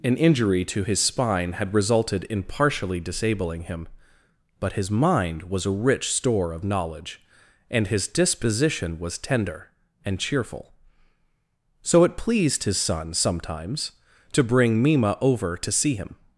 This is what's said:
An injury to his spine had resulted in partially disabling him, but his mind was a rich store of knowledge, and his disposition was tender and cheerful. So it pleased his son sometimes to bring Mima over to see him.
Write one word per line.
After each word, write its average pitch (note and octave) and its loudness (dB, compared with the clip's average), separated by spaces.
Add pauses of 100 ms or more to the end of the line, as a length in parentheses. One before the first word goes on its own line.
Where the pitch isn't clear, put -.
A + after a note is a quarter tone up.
An B2+ 2
injury A#2 4
to G2+ -4
his F#2+ 0
spine F#2 0
had G2 -4
resulted G#2 2
in G2+ -4
partially G2+ 0
disabling F2 -2
him, E2+ -8 (720)
but F#2+ -2
his F#2+ -2
mind G#2 0
was F#2 -4
a G2+ 0
rich A2 0
store F#2+ 0
of E2 -8
knowledge, F2 -6 (480)
and A2 0
his G2+ 0
disposition A#2+ 0
was F2 -6
tender F#2+ -4 (340)
and F#2+ -2
cheerful. - -4 (1080)
So E3+ 8
it F3 2
pleased G#3 0
his G2 0
son D#2+ -4
sometimes F2 -4 (400)
to D3 2
bring A#2 4
Mima B2+ 4
over G#2+ 0
to - -6
see D3 0
him. - -8 (240)